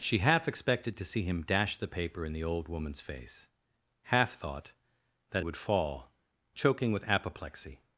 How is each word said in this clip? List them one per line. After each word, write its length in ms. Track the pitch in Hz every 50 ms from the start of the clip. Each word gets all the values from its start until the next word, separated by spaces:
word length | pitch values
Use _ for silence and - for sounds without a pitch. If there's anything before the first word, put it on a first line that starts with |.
She 160 | - - 120
half 300 | 95 90 139 160 160 -
expected 500 | 147 127 - - - 123 120 - 117 101
to 80 | - 95
see 160 | - - 110
him 220 | 92 90 90 85 78
dash 340 | - 95 98 107 101 -
the 100 | - -
paper 380 | - - 90 87 82 - 87 82
in 80 | 78 78
the 100 | 80 80
old 240 | 82 85 85 80
woman's 340 | 80 82 82 78 73 71 -
face, 460 | - - 73 64 60 - - - - _ _ _ _ _ _ _ _ _ _ _ _
half 280 | - 123 123 123 - -
thought 380 | - - 76 69 71 - - _ _ _ _ _ _ _ _ _ _ _ _
that 160 | - 98
would 180 | 82 85 80
fall, 540 | - - - 104 92 82 73 69 69 - - _ _ _ _ _ _ _ _ _
choking 380 | - - 139 131 - 131 113
with 160 | 107 98 - 110
apoplexy. 720 | 101 98 - 87 - - 80 71 - - - 80 73 - _ _ _